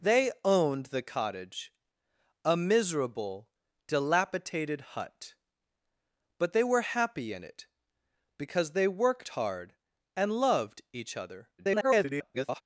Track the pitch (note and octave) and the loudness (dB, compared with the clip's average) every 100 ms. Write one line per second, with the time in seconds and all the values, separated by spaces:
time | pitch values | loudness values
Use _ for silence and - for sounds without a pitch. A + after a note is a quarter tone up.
0 | F3+ B3 C4 - G3 F#3+ D#3 C3+ C3 C3+ | 4 4 2 0 4 4 4 0 -4 -6
1 | B2 C3+ G#2+ F#2+ F#2 - - _ _ _ | -4 -4 -4 -4 -10 -12 -14 _ _ _
2 | _ _ _ _ D#3 E3+ F3+ A3+ F#3+ D#3 | _ _ _ _ 0 0 4 2 2 -2
3 | B2+ A2+ G2+ F#2+ A2 _ _ _ - D3 | -2 -4 -8 -10 _ _ _ _ -4 -2
4 | C#3+ E3+ G3 F3+ - E3 D3+ D3 B2+ - | 2 2 2 -6 -6 -6 -4 -6 -6 -10
5 | F#2+ _ - _ _ _ _ _ _ _ | -10 _ -20 _ _ _ _ _ _ _
6 | _ _ _ _ F3 A3 B3 B3 A3+ A#3+ | _ _ _ _ 0 2 2 2 0 -2
7 | A#3 E3 A#2 F#2 E2+ - - _ _ _ | -2 -4 -8 -8 -12 -18 -20 _ _ _
8 | _ _ _ - D3 F#3 D#3 F3 F#3+ F#3 | _ _ _ -14 -4 -2 0 2 2 2
9 | B3 B3 - - G#2+ F#2 F2+ _ _ _ | 0 0 -8 -4 -4 -4 -12 _ _ _
10 | _ - G3+ A3 C4 E3+ G#2 - _ B2 | _ -2 -2 2 2 2 0 -10 _ -12
11 | A2+ A2+ F#2 F#2 - _ F#3+ G#3 B3+ A#3 | -10 -10 -10 -14 -18 _ 0 2 4 4
12 | C#3+ C#3+ - - - - | 4 -4 -6 -6 -6 -6